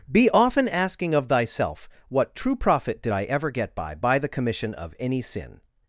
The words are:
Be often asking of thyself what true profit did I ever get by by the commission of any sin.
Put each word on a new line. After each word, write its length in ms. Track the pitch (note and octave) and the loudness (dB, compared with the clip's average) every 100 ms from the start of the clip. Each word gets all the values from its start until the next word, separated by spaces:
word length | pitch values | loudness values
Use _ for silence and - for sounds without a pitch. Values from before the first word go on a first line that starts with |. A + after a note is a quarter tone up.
| - | 2
Be 200 | D#3+ A#3+ | 4 6
often 380 | F#3+ B3 C#4+ B3+ | 6 4 2 0
asking 460 | F3 F#3 - F3 | 0 -2 -2 0
of 140 | D3+ B2 | 0 2
thyself 600 | B2+ A#2 - F#2+ D2 - - _ | 0 0 -2 -4 -4 -18 -20 _
what 260 | C3 B2 | -2 -2
true 200 | - - | -2 -4
profit 460 | B3+ G#3+ D3 - - | 0 2 2 0 -4
did 120 | A#2 | -2
I 120 | G2+ | -2
ever 280 | G2+ C#3 D#3 | -2 -2 -2
get 240 | A#2+ G#2 | -4 -6
by 200 | - D#2 | -6 -10
by 240 | D#2 A#2+ C3+ | -4 0 0
the 100 | C#3 | 0
commission 440 | - A#2+ G#2+ A2 | -2 -2 -2 -6
of 200 | A2 E2 - | -8 -12 -8
any 220 | B2+ C3 | -4 -4
sin. 400 | A#2+ G2+ B1+ G1+ _ _ | -4 -8 -10 -18 _ _